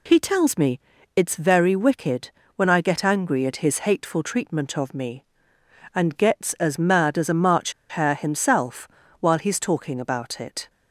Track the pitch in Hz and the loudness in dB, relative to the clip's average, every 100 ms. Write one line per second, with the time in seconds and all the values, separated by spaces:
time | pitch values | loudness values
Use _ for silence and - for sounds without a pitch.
0 | - 339 - 381 311 - 139 123 _ _ | 4 2 4 2 2 2 0 -2 _ _
1 | _ - 180 - 165 180 175 190 247 262 | _ -2 -2 0 2 4 4 2 2 0
2 | 160 127 - _ _ - 185 180 175 165 | -2 -4 -6 _ _ -2 4 4 2 0
3 | 196 202 175 131 131 - 156 - - 196 | 0 0 0 -2 -2 0 -2 0 -2 -2
4 | - 165 151 247 - 160 139 - 135 139 | -2 -6 -4 -6 -4 -6 -4 -6 -6 -6
5 | 127 127 _ _ _ _ _ _ - 185 | -10 -10 _ _ _ _ _ _ -8 -2
6 | 170 147 208 - - - 165 143 170 185 | -2 2 0 2 -6 -4 -4 0 2 2
7 | 151 147 156 165 180 175 - - _ - | 2 0 0 2 2 2 -2 -12 _ -2
8 | 151 143 151 151 - 226 123 - - _ | 0 0 -4 -2 0 0 0 -10 -20 _
9 | _ _ 175 160 202 185 - 165 - 127 | _ _ 0 2 0 -4 -2 -2 -2 -8
10 | 127 123 117 - 113 - - _ _ | -4 -6 -6 -12 -10 -12 -14 _ _